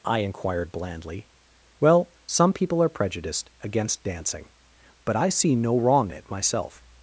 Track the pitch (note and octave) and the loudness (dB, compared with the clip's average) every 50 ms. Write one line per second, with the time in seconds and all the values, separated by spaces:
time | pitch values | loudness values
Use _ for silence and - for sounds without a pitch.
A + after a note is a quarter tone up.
0 | - A2 A2+ A2+ G2+ G2 G2 - - F#2+ F2+ F2 F2 E2 - E2+ F2 F2+ E2+ E2 | 0 0 0 0 0 -2 -6 -6 -6 -4 -2 -2 -4 -4 -6 -8 -8 -8 -8 -10
1 | D#2+ D#2+ E2+ - - _ _ _ _ _ _ _ _ _ _ _ C#3+ D3+ E3+ F3 | -10 -10 -12 -12 -14 _ _ _ _ _ _ _ _ _ _ _ 4 6 6 6
2 | F3+ - _ _ _ - - - E3+ F#3 F#3+ - F#3+ F3 F3 E3 E3+ D#3+ - - | 2 -2 _ _ _ -6 2 4 4 4 4 0 -2 0 2 2 2 0 0 -2
3 | G#2 F#2+ - F2+ D#2+ E2+ D#2 - - - _ _ - G2+ G2+ A2+ G#2+ A2 - - | -4 -4 -4 -6 -8 -6 -6 -6 -8 -10 _ _ -10 -2 -2 -2 -2 -2 -4 -6
4 | _ G2 F2+ E2 E2 - - E2 - - _ _ _ _ _ _ _ - _ _ | _ -8 -8 -4 -6 -6 -6 -6 -12 -18 _ _ _ _ _ _ _ -20 _ _
5 | _ - G#2 A2 D3 F#3+ - - - E3 C3 A#2 A#2 A#2 A#2+ B2 A#2 B2 C#3 C#3 | _ -2 0 0 0 0 0 2 2 2 2 2 2 2 2 2 4 4 4 4
6 | A#2 F#2 C#2+ C2+ - - - F#2+ - - - A2 - - - - - - _ _ | 2 0 -6 -12 -12 -10 -8 -4 -2 -2 -2 -2 -4 -6 -12 -20 -20 -20 _ _